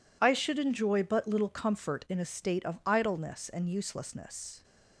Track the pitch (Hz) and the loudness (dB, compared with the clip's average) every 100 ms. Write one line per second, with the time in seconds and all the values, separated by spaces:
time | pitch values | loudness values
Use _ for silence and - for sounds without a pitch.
0 | _ - 240 262 - 294 277 214 214 202 | _ 4 4 6 0 0 0 2 2 2
1 | 185 220 214 214 202 - 220 208 - 139 | 4 0 2 0 0 0 0 0 -2 -4
2 | - 185 175 - 196 180 - 170 196 220 | -4 -4 -4 -4 -2 -2 -2 -4 2 2
3 | 220 170 156 - - - 175 190 - - | 2 -2 -4 -8 -8 -4 -2 -2 -4 -8
4 | - - - - - - - - - - | -8 -10 -12 -12 -12 -16 -20 -20 -20 -20